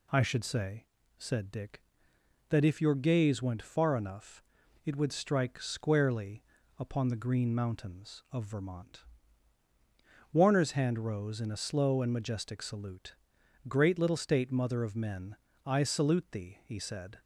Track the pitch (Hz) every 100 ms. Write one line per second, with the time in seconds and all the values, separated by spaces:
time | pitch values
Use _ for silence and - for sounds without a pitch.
0 | _ 139 123 120 - 120 95 107 _ _
1 | _ _ - 120 98 110 101 - _ _
2 | _ _ _ _ _ 151 151 - 156 139
3 | 147 170 151 120 127 113 - - 160 127
4 | 101 98 - - _ _ _ _ - 143
5 | 147 - - 139 127 - - - 151 151
6 | 139 117 101 107 _ _ _ - 127 139
7 | 127 117 120 127 120 117 120 110 95 90
8 | 104 - _ 127 104 107 95 90 - -
9 | - - _ _ _ _ _ _ _ _
10 | _ - _ 147 196 196 151 143 127 113
11 | 110 104 104 107 113 107 - 147 139 131
12 | 120 120 107 110 - 107 - 104 101 92
13 | - _ _ _ _ _ 123 135 156 175
14 | 165 165 - 139 127 127 127 120 113 107
15 | 110 95 95 107 _ _ 139 135 143 -
16 | 147 175 - 104 90 98 _ 104 - 104
17 | 92 110